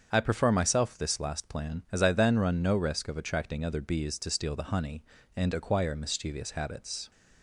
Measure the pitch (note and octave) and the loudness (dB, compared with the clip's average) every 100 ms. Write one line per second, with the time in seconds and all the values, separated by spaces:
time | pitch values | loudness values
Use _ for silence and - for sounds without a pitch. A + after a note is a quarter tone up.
0 | _ A2 A2+ A2 B2 G2 E2+ B2 A2+ - | _ 0 2 2 4 4 4 2 0 -2
1 | D2+ - D2 D2+ - D2+ D2+ E2 - F#2 | -4 -2 -4 -6 -8 -6 -4 -6 -4 2
2 | F#2 F2+ A2+ A#2 F#2 F2 F2+ G#2 E2 D2 | 4 6 6 6 4 2 2 2 2 -2
3 | - D#2 - E2 - D2+ E2 D#2 C#2+ E2 | -4 -6 -2 -4 -2 -4 -2 -4 -2 -2
4 | D2+ - E2 - D#2 D2 - F#2+ D2 D2+ | -2 -4 -4 -2 -2 -4 -2 -2 -2 -8
5 | - - _ - F#2 F2 - G2 E2+ D2+ | -14 -20 _ -2 0 0 0 0 0 -2
6 | D2 - D#2+ C#2+ - - D2+ - - - | -4 -4 -4 -6 -8 -6 -6 -8 -10 -10
7 | - _ _ - | -10 _ _ -20